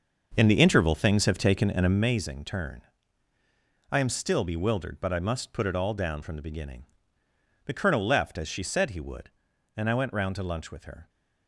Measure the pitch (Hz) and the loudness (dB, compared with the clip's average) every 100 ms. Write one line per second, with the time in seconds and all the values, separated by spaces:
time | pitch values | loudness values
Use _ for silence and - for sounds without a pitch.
0 | _ _ _ - 110 107 175 143 80 76 | _ _ _ 4 6 8 6 6 4 4
1 | 107 101 - 92 98 98 101 90 90 98 | 4 4 2 2 2 2 0 2 2 4
2 | 117 117 80 69 - 101 73 60 _ _ | 2 -2 -4 -10 -10 -8 -8 -10 _ _
3 | _ _ _ _ _ _ _ _ _ 139 | _ _ _ _ _ _ _ _ _ 0
4 | 131 - - 170 87 82 101 104 82 - | 0 -2 0 0 0 0 0 0 -4 -6
5 | 95 87 95 123 - - 98 90 95 104 | -4 -2 -2 -4 -6 -4 -2 0 -2 -2
6 | 87 76 73 76 80 78 71 62 65 _ | -4 -4 -8 -10 -8 -10 -10 -14 -20 _
7 | _ _ _ _ _ _ - - 202 135 | _ _ _ _ _ _ -12 -2 0 2
8 | 101 131 - - 78 - 95 175 185 90 | 2 0 0 -8 -8 -8 -4 -2 -2 -4
9 | 67 64 - _ _ _ _ - 110 120 | -10 -12 -16 _ _ _ _ -4 -2 0
10 | 135 104 95 95 92 82 - - - 76 | -2 -2 -2 -4 -4 -6 -8 -16 -16 -18
11 | - _ _ _ | -20 _ _ _